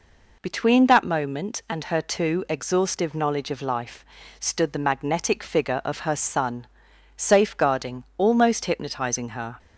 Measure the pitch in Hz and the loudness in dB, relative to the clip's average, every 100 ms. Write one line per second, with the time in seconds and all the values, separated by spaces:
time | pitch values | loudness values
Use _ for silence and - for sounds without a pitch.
0 | _ _ _ _ 180 - 226 247 254 247 | _ _ _ _ -10 0 4 6 8 6
1 | 175 160 143 139 202 - - 160 - 165 | 4 -2 -2 -4 -6 -8 -8 -8 -2 -2
2 | - - 165 170 - 156 - 185 185 - | -2 -2 0 0 -2 -6 0 0 0 -2
3 | 165 156 147 143 135 135 135 120 120 - | -4 -2 -2 -2 -4 -6 -4 -4 -6 -16
4 | - - - - - - 160 151 143 135 | -20 -20 -20 -8 -6 -2 -2 0 0 0
5 | 143 165 - 214 - 165 139 131 - 147 | 0 -2 -2 -4 0 -2 0 -4 -4 -4
6 | 165 147 - 151 127 120 117 _ _ _ | -2 -2 -2 -2 -2 -4 -14 _ _ _
7 | _ - - 202 208 - 147 131 127 127 | _ -10 4 4 4 2 2 2 -4 -10
8 | - - 202 233 233 220 - - 143 - | -14 0 2 6 4 2 -2 -4 -6 -4
9 | 127 120 120 117 117 120 _ | -4 -4 -6 -8 -10 -12 _